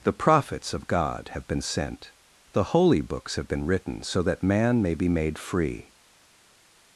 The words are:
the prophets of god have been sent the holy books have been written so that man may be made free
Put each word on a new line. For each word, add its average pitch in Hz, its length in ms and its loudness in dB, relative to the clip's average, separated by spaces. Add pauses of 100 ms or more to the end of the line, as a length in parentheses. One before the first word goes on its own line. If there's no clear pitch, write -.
the 101 100 2
prophets - 600 2
of - 140 -6
god 78 480 -2
have 73 120 -10
been 73 140 -2
sent - 500 -6 (420)
the 101 200 0
holy 165 280 6
books - 340 -8
have 69 120 -6
been 73 180 -2
written 73 360 -2
so - 220 -2
that 85 180 -2
man 113 400 2
may 85 140 2
be 90 120 0
made 78 300 0
free 71 540 -4 (1040)